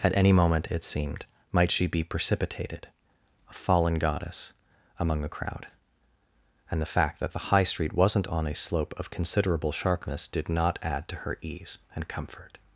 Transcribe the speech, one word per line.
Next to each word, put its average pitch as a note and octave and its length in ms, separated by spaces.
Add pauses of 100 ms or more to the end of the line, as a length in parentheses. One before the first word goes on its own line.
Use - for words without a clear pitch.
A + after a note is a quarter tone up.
At F2+ 120
any G2 180
moment, E2 380
it E2+ 120
seemed, - 420 (260)
might F2 200
she - 140
be E2+ 180
precipitated, - 840 (640)
a - 40
fallen E2 460
goddess, D#2 540 (440)
among D#2+ 240
the D2 80
crowd, - 380 (1000)
and D#2+ 120
the D2+ 40
fact D#2 340
that - 140
the - 160
High G2 140
Street - 300
wasn't F#2 340
on D#2+ 200
a D2+ 80
slope - 420
of - 140
considerable E2+ 600
sharpness - 560
did - 220
not E2 320
add D2 280
to E2+ 80
her - 240
ease - 360 (160)
and - 140
comfort. - 500 (180)